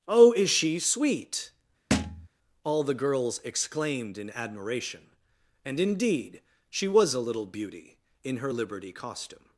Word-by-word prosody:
"Oh, 235 +4 +11
is 200 -4 +3
she 160 +1 +4
sweet!" 250 - 0 1.1
all 150 0 +1
the 140 0 0
girls 130 -2 -1
exclaimed 135 -10 -3
in 105 0 -9
admiration, 115 +1 -6 0.6
and 135 +2 -6
indeed 205 +5 0 0.3
she 195 -3 -1
was 195 -7 +6
a 125 - -1
little 115 -2 -4
beauty 105 +1 -11 0.3
in 130 -2 -4
her 135 +2 -4
Liberty 105 -6 -6
costume. - - -11
135 Hz, 130 wpm, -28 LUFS, 115-175 Hz, 1.1 s, Oh